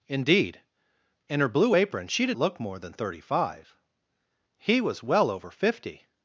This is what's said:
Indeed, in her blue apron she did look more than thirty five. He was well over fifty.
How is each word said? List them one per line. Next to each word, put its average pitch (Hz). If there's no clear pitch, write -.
Indeed, 135
in 147
her 135
blue 160
apron 165
she -
did 247
look 170
more 95
than 87
thirty 90
five. 135
He 233
was 165
well 147
over 90
fifty. -